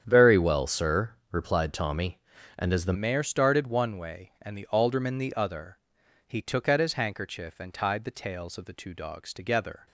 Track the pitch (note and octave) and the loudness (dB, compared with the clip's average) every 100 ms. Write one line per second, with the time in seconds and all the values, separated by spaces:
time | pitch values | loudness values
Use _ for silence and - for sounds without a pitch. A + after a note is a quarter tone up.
0 | - B2 B2 G2+ E2 D2 C2 - E2 E2+ | 6 10 10 8 6 2 0 0 2 0
1 | A#2 _ _ E2+ - F2 D#2+ - D#2 D2+ | -2 _ _ -6 -2 -2 -2 -2 -4 -2
2 | F2+ - _ - - - F2+ F2+ F2+ F#2 | -4 -8 _ -20 -20 -6 0 0 0 -2
3 | A2+ C3+ D3+ - C3+ C#3+ C3+ A#2 A#2+ G2 | -2 -2 -2 2 2 2 0 -2 -2 -6
4 | E2 E2+ F#2 _ G#2 G2+ G2 G#2+ A#2+ C3 | -10 -12 -18 _ -12 -12 0 2 4 2
5 | B2+ C3 C3 A#2 G2+ E2 F2 - _ _ | -2 -4 -4 -2 -4 -4 -12 -20 _ _
6 | _ _ _ A#2 - B2+ - D3 E3 - | _ _ _ -8 -4 -2 0 2 0 -2
7 | A2 G2+ G2 - E2 - F#2 - G2+ G#2 | -4 -4 -10 -10 -12 -12 -14 -4 -2 -2
8 | A2 - G2+ F2+ F2 - F2+ - F#2+ E2+ | -6 -8 -8 -8 -10 -12 -14 -14 -14 -10
9 | D#2 D#2+ - - F#2 A#2 F#2 - _ | -12 -12 -14 -12 -2 -2 -2 -14 _